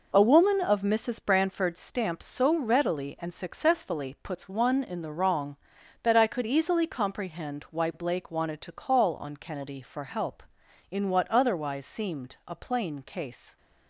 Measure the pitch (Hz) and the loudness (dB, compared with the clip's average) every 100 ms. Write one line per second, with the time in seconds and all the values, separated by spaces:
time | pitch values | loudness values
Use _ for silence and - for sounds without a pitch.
0 | _ 196 214 302 392 392 - 202 202 214 | _ 4 8 8 8 4 2 2 2 0
1 | - 220 - 190 190 - 180 170 - - | -2 -4 2 2 2 0 -2 -2 -8 -2
2 | 208 165 - - 262 330 226 247 254 151 | -2 -4 -8 0 2 2 2 2 2 -2
3 | 139 - 175 - 180 - 311 339 - 156 | -6 -8 -10 -8 -8 0 0 0 -2 -4
4 | 135 139 - 185 - 196 240 269 254 175 | -4 -10 -10 -10 -6 0 2 0 -2 -6
5 | 160 151 190 165 143 143 _ _ - _ | -6 -2 0 0 -4 -10 _ _ -20 _
6 | 233 226 220 - 220 285 311 339 330 - | 2 4 4 0 0 0 2 0 0 -2
7 | 196 208 190 160 151 143 - 160 165 165 | -2 -2 -8 -6 -8 -8 -8 -2 -2 -2
8 | 175 180 - 160 160 156 - - - 262 | -2 -2 -2 -4 -4 -6 -10 -12 0 4
9 | 196 147 147 147 - 143 139 139 123 - | 4 0 -10 -12 -8 -8 -6 -10 -10 -10
10 | 139 226 160 - - _ _ _ _ 196 | -6 -4 -4 -6 -20 _ _ _ _ -4
11 | 196 185 180 226 262 175 147 139 - - | 2 2 4 2 4 0 -2 -6 -8 -6
12 | 208 151 127 - - 131 - 247 185 143 | -4 -4 -10 -16 -12 -12 -4 -4 -2 -6
13 | - 185 139 - - _ _ _ | -10 -8 -8 -10 -18 _ _ _